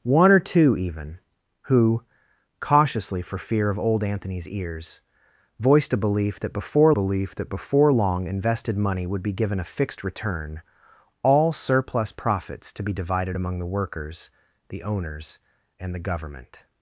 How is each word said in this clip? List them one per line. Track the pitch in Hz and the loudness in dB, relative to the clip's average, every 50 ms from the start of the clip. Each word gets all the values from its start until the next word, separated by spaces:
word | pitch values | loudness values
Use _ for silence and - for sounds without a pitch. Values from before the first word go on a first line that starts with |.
| _ | _
One | 120 131 156 180 190 | 4 4 6 8 8
or | 196 185 | 6 6
two, | - - - 175 156 139 107 | 4 4 4 6 6 6 4
even, | - 92 87 78 78 73 76 85 - _ _ _ _ _ _ _ _ _ | 2 -2 -4 -6 -8 -12 -12 -14 -16 _ _ _ _ _ _ _ _ _
who, | - 131 123 113 113 113 117 _ _ _ _ _ _ _ _ _ _ _ _ | 2 4 4 4 4 2 0 _ _ _ _ _ _ _ _ _ _ _ _
cautiously | - - 147 147 151 143 - 113 - - 98 90 | -2 4 4 4 4 4 0 -4 -4 -4 -6 -6
for | 87 - - | -6 -6 -8
fear | 92 - - 117 107 104 104 | -10 -4 -2 0 0 2 0
of | 95 | 0
old | 101 - 113 110 107 104 | 0 0 0 0 0 0
Anthony's | 101 104 98 - 98 92 90 85 | -2 -4 -4 -4 -6 -6 -6 -6
ears, | 82 98 101 90 85 82 80 82 - - - _ _ _ _ _ _ _ _ _ _ _ - | -6 -6 -6 -6 -6 -8 -8 -10 -12 -12 -14 _ _ _ _ _ _ _ _ _ _ _ 0
voiced | 107 131 143 151 147 - 131 | 4 4 6 6 4 2 0
a | |
belief | 104 101 104 101 104 104 104 101 - | 0 0 0 0 2 0 -2 -2 -4
that | - 104 - | -8 -6 -6
before | 104 - - - 147 156 160 | -8 -10 0 4 4 6 6
belief | 151 107 98 95 98 95 98 95 - | 6 4 2 0 0 -2 -2 -4 -6
that | - 95 - | -8 -6 -6
before | - 92 - - - 139 147 147 | -6 -8 -4 0 4 4 6 6
long | 139 117 104 95 90 90 92 | 4 4 2 2 0 0 -2
invested | 82 95 98 95 113 117 117 - - 101 | -4 -4 0 0 0 0 0 -2 -2 -2
money | 101 104 98 95 92 90 | 0 0 0 0 -2 -2
would | 90 101 95 90 | -4 -4 -4 -4
be | 107 | -4
given | 95 95 110 101 101 92 | -2 -2 -2 0 0 -4
a | 85 - | -4 -6
fixed | - - 139 - - - - | -4 -4 -4 -4 -4 -8 -8
return, | 95 - - - 110 90 80 78 76 78 80 _ _ _ _ _ _ _ _ _ _ _ _ - | -8 -8 -4 -4 -4 -4 -4 -6 -8 -10 -12 _ _ _ _ _ _ _ _ _ _ _ _ 2
all | 131 139 147 156 165 156 | 4 4 4 4 2 -2
surplus | - - - 131 131 131 - - 120 110 - | -2 -2 0 0 0 0 0 -2 -2 -2 -2
profits | - - - 117 101 92 - - 76 - - - - | -6 -4 -2 -2 -2 -2 -4 -10 -12 -10 -10 -10 -8
to | - 101 | -6 -4
be | 101 | -4
divided | 95 95 87 85 92 92 92 92 90 | -4 -4 -2 -2 -2 -2 -2 -2 -2
among | 92 92 90 90 90 | -2 -2 -2 -2 -4
the | 87 | -4
workers, | 87 92 101 98 - - 82 76 76 80 - - - _ _ _ _ _ _ _ _ | -2 -2 -2 -4 -4 -6 -8 -8 -8 -10 -12 -14 -16 _ _ _ _ _ _ _ _
the | 92 92 | -12 -10
owners | - 104 107 98 87 78 76 76 76 - - _ _ _ _ _ _ _ _ _ | -6 -4 -4 -4 -4 -4 -8 -10 -10 -12 -14 _ _ _ _ _ _ _ _ _
and | 92 92 90 | -8 -6 -6
the | 90 | -6
government. | 82 95 90 82 80 76 71 64 62 _ - - _ _ _ _ | -4 -4 -4 -4 -6 -10 -12 -14 -18 _ -20 -20 _ _ _ _